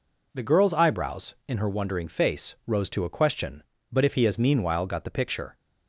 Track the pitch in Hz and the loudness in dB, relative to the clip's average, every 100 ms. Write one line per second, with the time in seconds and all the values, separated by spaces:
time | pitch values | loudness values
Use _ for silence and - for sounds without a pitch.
0 | _ _ _ 135 113 165 202 160 165 98 | _ _ _ -10 2 4 4 4 2 2
1 | 69 69 - - - 113 104 101 101 92 | -4 -6 -10 -12 -6 -2 0 -2 -2 -2
2 | 82 - 151 76 - - - 107 98 - | -4 0 0 0 -4 -6 -2 -2 0 -2
3 | 87 - 151 - 73 71 _ _ _ 123 | -4 0 0 0 -8 -10 _ _ _ 0
4 | 139 - 110 101 123 143 87 82 92 87 | 2 4 2 4 2 2 0 -2 -2 -6
5 | - - - - - _ _ _ | -6 -6 -4 -6 -8 _ _ _